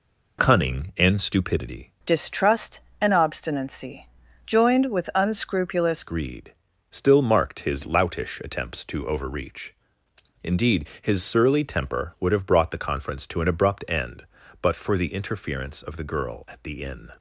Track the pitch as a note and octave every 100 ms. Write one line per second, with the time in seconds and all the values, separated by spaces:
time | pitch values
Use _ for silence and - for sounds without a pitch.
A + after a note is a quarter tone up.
0 | _ _ _ - - A#2 C2+ C2 E2 -
1 | F#2 G2+ - F#2+ F2+ - A#1 A1+ - _
2 | - E3 - - G3 A3+ - - _ -
3 | G#3 F#3 D#3+ - - C#3+ C3+ - B2+ -
4 | - _ _ _ - A3 A#3+ B3+ C4 G3
5 | - G3 G3+ G#3+ - F#3+ F3+ F3+ E3+ E3
6 | - E2 C2+ A1+ - _ _ _ _ -
7 | - C#3 B2 G#2+ - - - C#2+ - E2+
8 | F#2 - - - C#2 - A#1+ - - D2
9 | C2 D2 C2+ C#2+ F2 - - _ _ _
10 | _ _ _ _ - F2+ A#2+ F#2+ D2+ -
11 | - G2+ - A2+ B2 D3 D3 - C2+ B1+
12 | E2+ _ F2+ G2+ F#2+ F2 D#2+ D2 - C#2
13 | - C2+ - E2+ E2 E2+ G2 G2+ - D#2+
14 | A#1+ A1+ - _ - - F2+ - - G2
15 | E2+ G2 G#2 G#2+ - C#2 C2+ - - D#2
16 | D2 D#2 B1 A1+ - - D#2+ C#2 C#2 A#1+
17 | A1+ -